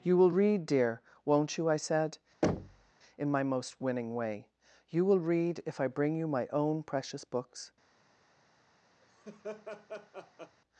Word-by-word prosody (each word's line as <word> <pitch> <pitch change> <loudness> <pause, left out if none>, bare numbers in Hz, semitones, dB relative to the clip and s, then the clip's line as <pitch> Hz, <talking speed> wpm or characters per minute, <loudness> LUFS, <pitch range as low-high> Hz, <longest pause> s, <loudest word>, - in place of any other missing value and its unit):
"You 180 0 +4
will 180 0 +8
read, 200 0 +3
dear, 125 -5 +2 0.2
won't 145 +1 +3
you?" 165 -1 0
I 155 - +4
said, 155 0 -1 1.0
in 145 0 -2
my 135 -1 +2
most 130 -1 -3
winning 120 -3 -3
way. 110 -3 -5 0.4
"You 170 +3 +2
will 195 -1 +5
read, 170 0 0
if 160 - -8
I 135 - +1
bring 145 +5 -1
you 160 0 -2
my 130 -5 -1
own 155 +1 0
precious 140 0 -6
books? 125 0 -8
150 Hz, 135 wpm, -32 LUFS, 130-165 Hz, 1.0 s, will